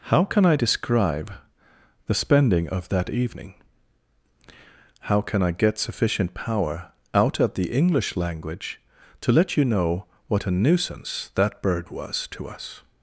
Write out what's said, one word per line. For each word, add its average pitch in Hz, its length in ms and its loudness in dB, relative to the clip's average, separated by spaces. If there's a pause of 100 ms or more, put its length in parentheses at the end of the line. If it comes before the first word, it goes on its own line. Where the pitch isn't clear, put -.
How 147 220 4
can 202 200 2
I 165 100 6
describe 107 800 0 (720)
the 104 80 0
spending 110 540 2
of 92 200 -6
that 92 200 0
evening? 113 460 -6 (1500)
how 104 120 4
can 101 200 -2
I 90 100 2
get 107 280 0
sufficient - 560 -2
power 87 560 -4 (240)
out 110 240 2
of 117 160 0
the - 180 -2
English 151 420 0
language 85 640 -6 (420)
to 117 120 2
let 165 240 2
you 143 80 4
know 92 400 0 (220)
what 101 180 0
a 95 60 -2
nuisance 107 840 0
that 101 280 0
bird 87 260 0
was - 400 -8
to - 180 -10
us? - 360 -14 (200)